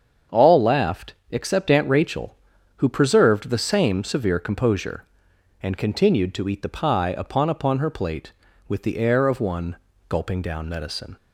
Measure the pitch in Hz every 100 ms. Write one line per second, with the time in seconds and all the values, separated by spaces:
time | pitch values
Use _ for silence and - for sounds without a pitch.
0 | _ _ _ 110 147 170 110 143 90 90
1 | - - _ 120 - 190 190 147 143 139
2 | 165 - - _ _ _ _ _ 127 -
3 | 139 220 143 104 - 117 - 208 143 92
4 | - 156 107 87 - 104 123 98 - -
5 | _ _ _ _ _ _ 95 92 107 101
6 | 202 139 92 - 98 101 - - 156 107
7 | 90 - - 131 156 151 135 135 156 -
8 | 87 80 - _ _ _ - 104 110 -
9 | 117 123 135 127 104 87 85 87 _ _
10 | _ 85 - 90 85 80 80 85 76 -
11 | - - _